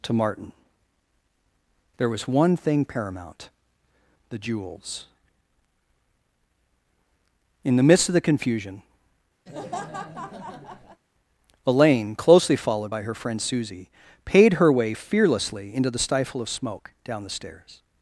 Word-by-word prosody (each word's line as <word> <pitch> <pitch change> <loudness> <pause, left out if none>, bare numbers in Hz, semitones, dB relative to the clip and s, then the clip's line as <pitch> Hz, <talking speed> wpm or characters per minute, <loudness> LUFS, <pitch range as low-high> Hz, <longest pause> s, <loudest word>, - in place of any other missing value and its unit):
To - - -5
Martin 110 -3 -3 1.5
there 120 -1 -1
was 110 -3 -7
one 160 +7 +3
thing 150 -2 0
paramount 95 -9 -11 0.8
the 115 - -11
jewels. 105 -4 -9 2.6
In 130 - +1
the 125 - +3
midst 170 +6 +6
of - - -3
the 170 - +3
confusion, 115 - -3 2.8
Elaine, 130 -6 +3
closely 170 0 +6
followed 105 -4 -5
by 110 +1 -7
her 115 +1 -8
friend 115 -1 -7
Susie, 105 -5 -6 0.4
paid 200 +2 +7
her 170 -3 +5
way 120 -5 0
fearlessly 110 - -1
into 130 0 -1
the 120 - -8
stifle 135 +1 -2
of 115 - -8
smoke - - -8
down 110 -4 -9
the 95 - -15
stairs. - - -13
120 Hz, 115 wpm, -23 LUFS, 105-145 Hz, 2.8 s, paid